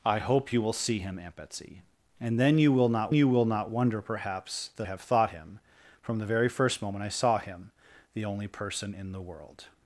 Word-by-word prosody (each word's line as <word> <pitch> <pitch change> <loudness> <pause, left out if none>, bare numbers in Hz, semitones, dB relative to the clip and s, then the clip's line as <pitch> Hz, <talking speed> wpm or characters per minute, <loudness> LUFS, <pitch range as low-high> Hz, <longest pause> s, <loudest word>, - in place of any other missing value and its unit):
I 105 - +3
hope 135 +4 +1
you 120 0 +2
will 110 0 -1
see 110 0 -1
him, 95 -1 -9
aunt 85 -2 -15
Betsy, - - -14 0.4
and 115 0 -2
then 145 +4 +6
you 150 -2 +7
will 125 -2 +5
not 110 +4 0
you 145 -2 +6
will 120 -2 +4
not 110 0 -1
wonder, 115 -2 0
perhaps, 100 -4 -6
that 110 -2 -6
have 95 -2 -9
thought 110 +4 +3
him, 85 +5 -16 0.4
from 115 -1 -5
the 105 - -5
very 115 +2 +2
first 130 0 0
moment 100 -1 -6
I - - -5
saw 115 0 +2
him, 95 0 -14 0.4
the 110 -1 -5
only 100 0 -6
person 100 0 -7
in 95 -1 -11
the 95 - -10
world 90 -3 -16
110 Hz, 220 wpm, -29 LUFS, 100-120 Hz, 0.4 s, you